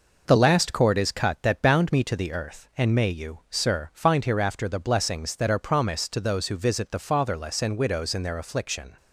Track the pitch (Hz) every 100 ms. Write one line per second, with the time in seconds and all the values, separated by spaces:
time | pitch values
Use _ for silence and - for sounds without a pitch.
0 | _ _ - 127 127 175 - - 117 98
1 | 98 - 107 - 113 104 135 147 175 143
2 | 120 95 90 85 73 - - - 120 117
3 | 107 85 78 78 _ - 123 85 76 -
4 | 165 156 127 104 101 - 104 95 101 113
5 | - 82 80 - 113 104 - 147 110 80
6 | - 120 104 95 - 95 120 110 101 87
7 | - 147 123 82 76 - 113 104 131 85
8 | 82 98 90 82 - 131 - - 69 -
9 | _